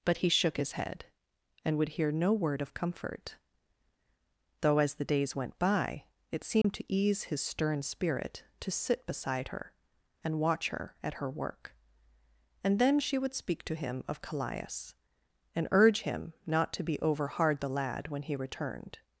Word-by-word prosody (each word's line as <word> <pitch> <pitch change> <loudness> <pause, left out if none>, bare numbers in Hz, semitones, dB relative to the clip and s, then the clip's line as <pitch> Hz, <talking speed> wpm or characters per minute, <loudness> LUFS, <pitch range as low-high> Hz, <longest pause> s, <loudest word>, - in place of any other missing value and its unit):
But 175 -1 +3
he 180 - +3
shook 165 -1 +5
his 145 -1 -1
head, - - -5 0.6
and 155 -1 +1
would 155 -1 +2
hear 155 -1 0
no 170 +7 +3
word 155 -9 +1
of 140 - -5
comfort, 175 0 -5 1.3
though, 150 0 +5
as 145 -1 +3
the 145 - -3
days 140 -2 +1
went 130 -3 -5
by, 195 +3 +1 0.3
it - - -4
seemed 215 -3 +3
to - - -7
ease 200 +1 +2
his 150 -5 -2
stern 155 -2 0
spirit 160 +1 -2 0.2
to - - -4
sit - - 0
beside 130 0 -3
her, - - -9 0.5
and 155 -1 -1
watch 160 +1 +2
her - - -7
at - - -3
her - - -4
work. 60 - -7 0.9
And 195 +1 +3
then 275 +4 +7
she 275 -1 +1
would 265 0 -1
speak 175 -10 -3
to 160 - -2
him 130 -5 -4
of - - -5
Callias, - - -5 0.6
and 165 -1 0
urge 210 +2 +9
him 165 - -5
not 160 0 +2
to 185 - -2
be 155 -2 -1
over 150 -2 +1
hard 155 0 +2
the 140 - -3
lad 135 +1 -2
when 145 -1 -5
he 145 0 -3
returned. 135 -1 -7
155 Hz, 180 wpm, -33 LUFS, 145-180 Hz, 1.3 s, urge